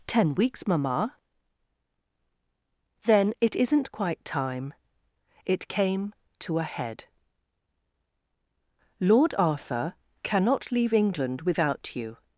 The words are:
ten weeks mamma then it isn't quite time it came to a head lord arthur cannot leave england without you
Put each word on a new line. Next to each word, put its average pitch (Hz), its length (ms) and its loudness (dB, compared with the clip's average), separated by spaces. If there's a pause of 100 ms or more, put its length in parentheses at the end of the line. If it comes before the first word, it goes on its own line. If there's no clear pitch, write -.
ten 165 280 2
weeks 240 320 -2
mamma 151 500 0 (1900)
then 208 360 4
it 226 140 2
isn't 269 360 0
quite 180 340 -4
time 135 480 -4 (760)
it 185 180 -2
came 196 460 -2 (260)
to 160 200 -4
a 160 40 -2
head 120 440 -8 (1900)
lord 226 380 4
arthur 147 560 -2 (280)
cannot 214 480 0
leave 233 220 0
england 165 480 0
without 156 560 -2
you 113 220 -8 (180)